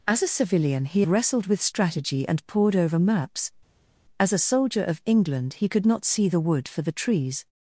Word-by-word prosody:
As 210 - +2
a - - +2
civilian 165 - 0
he 200 +9 +1
wrestled 225 +4 +1
with 205 -2 0
strategy 155 -8 -1
and 160 -2 -2
pored 210 -1 +2
over 165 -2 +1
maps; 180 -5 0 0.7
as 195 +1 +2
a 200 - +2
soldier 255 +3 +2
of 170 -3 -4
England 150 - 0
he 205 - +1
could 215 0 0
not 225 0 +2
see 210 -2 +2
the 180 -2 +1
wood 160 -5 -1
for - - -7
the 165 +1 -4
trees. 150 - -2
185 Hz, 195 wpm, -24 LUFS, 155-215 Hz, 0.7 s, As